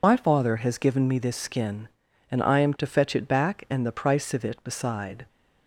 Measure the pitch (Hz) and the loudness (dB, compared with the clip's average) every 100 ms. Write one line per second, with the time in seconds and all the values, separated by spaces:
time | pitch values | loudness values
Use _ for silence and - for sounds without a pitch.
0 | 190 247 165 147 120 110 120 - 139 131 | 6 4 4 2 2 0 -2 0 0 2
1 | 131 131 123 - - 131 110 104 110 _ | 0 0 -2 -6 -6 -4 -4 -6 -12 _
2 | _ _ _ 127 - 139 143 139 143 - | _ _ _ -2 2 4 2 0 0 0
3 | 143 127 - 135 160 - - 135 117 - | 2 -2 0 0 0 -4 -4 -2 -2 -2
4 | 143 143 - 131 107 117 127 - 123 107 | 0 0 -2 -4 -4 -8 -10 -6 -4 -4
5 | 98 95 - _ _ _ | -8 -12 -18 _ _ _